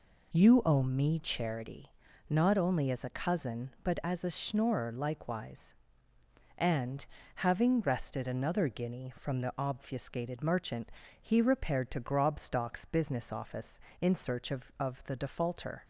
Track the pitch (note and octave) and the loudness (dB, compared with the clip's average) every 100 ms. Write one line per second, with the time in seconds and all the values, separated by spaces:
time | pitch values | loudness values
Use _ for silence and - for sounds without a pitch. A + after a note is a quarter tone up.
0 | _ - _ E3 G#3 B3+ - C#3 C3 C3 | _ -20 _ 6 8 8 6 4 4 2
1 | C#3+ D#3+ - - A2+ A2+ A2+ G#2+ C#3 _ | 2 0 -4 -4 -4 -4 -8 -14 -18 _
2 | - - - D#3 F3+ G3+ F3 F3 C#3 B2+ | -20 -20 -2 2 4 4 2 2 0 -2
3 | B2+ - - F3 B2+ A#2 C3 - - E3+ | -4 -4 -2 -2 -2 -6 -8 -6 -2 -2
4 | E3 F3+ F3+ - - G#3 A3+ F#3 A#2 A#2 | -2 -2 -4 -4 -2 0 2 0 -2 -2
5 | D3 D#3 - A2+ B2+ - - _ _ _ | -4 -4 -6 -8 -8 -10 -12 _ _ _
6 | _ _ _ - - - F3 D#3 B2 C#3 | _ _ _ -20 -20 -2 2 2 0 -6
7 | - - - - F3+ F#3 B3 B3+ E3 C3 | -10 -16 -20 -2 0 4 4 4 2 0
8 | - C#3 B2+ B2+ C#3 F#3 D3+ - A#2 A#2+ | -2 -4 -2 0 0 2 0 -2 -6 -6
9 | C3 - - B2+ B2 - C#3 B2+ - B2+ | -10 -8 -4 -2 -2 -2 -4 -4 -6 -8
10 | - B2 A#2+ A#2+ D3+ F3+ - A#2 A2+ - | -6 -6 -6 -4 0 0 0 -6 -6 -14
11 | - - - A3+ A#3 C4 - C3+ B2+ C#3 | -20 -20 2 4 4 2 2 0 0 -6
12 | - C#3 C#3+ D3 - B2+ A#2 - - E3 | -2 2 2 0 -4 -2 -2 -8 -4 -2
13 | D3+ B2+ - A2+ A2 A2 - - - - | 0 -4 -4 -8 -8 -10 -10 -16 -20 -2
14 | F3+ F#3 - B2 - C3+ - - C3+ B2+ | 0 0 -2 -4 -4 -8 -8 -6 -6 -6
15 | - B2+ C#3 - E3+ F3 - - | -10 -6 -6 -2 -2 -2 -10 -10